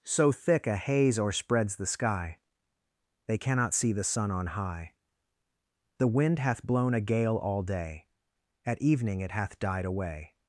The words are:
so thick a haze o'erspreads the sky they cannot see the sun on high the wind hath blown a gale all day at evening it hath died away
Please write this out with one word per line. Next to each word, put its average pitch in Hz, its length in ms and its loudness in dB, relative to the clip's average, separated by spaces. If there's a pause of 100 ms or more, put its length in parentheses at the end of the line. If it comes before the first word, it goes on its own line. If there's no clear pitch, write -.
so 147 280 4
thick - 360 0
a 110 80 2
haze 135 440 2
o'erspreads 104 560 0
the 98 100 -6
sky 92 540 -4 (880)
they 110 100 0
cannot 127 380 0
see 117 180 2
the 98 120 0
sun 104 280 -2
on 90 160 -2
high 85 460 -6 (1040)
the 127 100 2
wind 147 320 2
hath 131 240 -2
blown 123 300 2
a 113 60 2
gale 113 360 2
all 98 260 -2
day 87 460 -6 (580)
at 117 160 -2
evening 120 380 2
it 92 120 -6
hath 101 280 -4
died 95 260 -2
away 90 500 -6 (140)